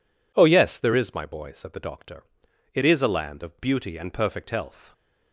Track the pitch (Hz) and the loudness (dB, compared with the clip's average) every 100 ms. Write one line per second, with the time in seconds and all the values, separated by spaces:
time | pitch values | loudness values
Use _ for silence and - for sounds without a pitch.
0 | _ _ _ - 165 175 110 - 120 120 | _ _ _ 4 6 8 4 0 0 2
1 | 113 80 76 78 73 - 82 - 90 73 | 0 -8 -10 -12 -14 -16 -14 -10 -10 -12
2 | - 69 _ _ _ _ _ - 139 160 | -18 -20 _ _ _ _ _ 0 2 2
3 | 127 87 76 73 85 _ 123 135 101 82 | 2 0 -4 -12 -16 _ -2 -2 -4 -10
4 | 90 - 104 95 - 113 71 - - _ | -10 -4 -4 -4 -8 -8 -8 -16 -20 _
5 | _ _ _ | _ _ _